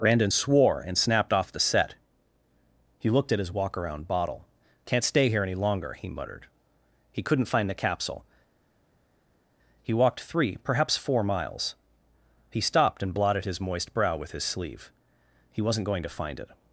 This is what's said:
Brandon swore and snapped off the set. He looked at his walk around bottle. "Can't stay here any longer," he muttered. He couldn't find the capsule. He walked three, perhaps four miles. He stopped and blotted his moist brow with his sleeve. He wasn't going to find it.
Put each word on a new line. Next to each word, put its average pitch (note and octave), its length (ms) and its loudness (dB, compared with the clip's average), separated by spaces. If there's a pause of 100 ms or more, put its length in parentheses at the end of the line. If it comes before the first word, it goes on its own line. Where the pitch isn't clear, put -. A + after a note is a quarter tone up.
Brandon A2 300 4
swore B2+ 500 4
and F2 180 -4
snapped A2 360 2
off F#2+ 180 0
the E2+ 80 -10
set. - 360 0 (1040)
He A#2 100 0
looked C3+ 240 2
at G#2 60 2
his F2+ 120 -4
walk G2 260 -4
around E2 300 -6
bottle. F2 380 -2 (400)
"Can't B2 180 0
stay C#3 240 2
here A2 160 2
any F#2 120 -2
longer," F#2+ 360 0
he - 160 -12
muttered. C#2+ 380 -10 (680)
He - 100 -6
couldn't C3 300 0
find G#2+ 180 2
the G2 60 -4
capsule. - 500 -4 (1500)
He - 140 -4
walked - 280 2
three, D#3+ 340 -2
perhaps - 400 0
four B2+ 260 0
miles. F2+ 540 -4 (760)
He A#2 100 -2
stopped - 400 2
and F#2 140 -2
blotted G2+ 300 0
his F#2 160 -6
moist F#2 340 -4
brow F#2+ 220 0
with D2+ 160 -10
his D2 100 -8
sleeve. D2+ 480 -8 (640)
He A2 100 -4
wasn't G#2+ 240 0
going G2 160 -2
to D2+ 160 -10
find D2 220 -6
it. A1+ 100 -12 (240)